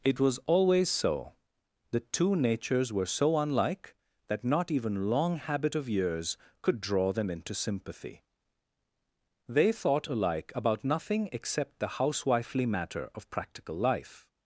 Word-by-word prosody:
It 135 Hz, -1 st, +2 dB
was 135 Hz, -2 st, +3 dB
always 185 Hz, +1 st, +5 dB
so. -, -, 0 dB, 0.6 s
The 120 Hz, -, +1 dB
two 170 Hz, +12 st, +1 dB
natures 125 Hz, -2 st, +1 dB
were 95 Hz, -3 st, 0 dB
so 150 Hz, -, +3 dB
unlike, 150 Hz, -5 st, 0 dB, 0.3 s
that 105 Hz, +3 st, -3 dB
not 150 Hz, +7 st, +1 dB
even 105 Hz, -8 st, -1 dB
long 160 Hz, +8 st, +2 dB
habit 150 Hz, +1 st, -2 dB
of 145 Hz, -5 st, -2 dB
years 90 Hz, -6 st, -1 dB, 0.2 s
could 120 Hz, -, +1 dB
draw 95 Hz, -2 st, +1 dB
them 105 Hz, -1 st, -1 dB
into 85 Hz, +4 st, -7 dB
sympathy. 100 Hz, -1 st, -6 dB, 1.3 s
They 150 Hz, -, +5 dB
thought 150 Hz, -10 st, 0 dB
alike 95 Hz, -, -2 dB
about 115 Hz, +3 st, 0 dB
nothing 200 Hz, +9 st, 0 dB
except 120 Hz, -, -3 dB
the -, -, -4 dB
housewifely 130 Hz, -2 st, +1 dB
matter 105 Hz, -7 st, -3 dB
of -, -, -14 dB
practical -, -, -7 dB
life. -, -, -2 dB
125 Hz, 140 wpm, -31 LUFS, 105-150 Hz, 1.3 s, always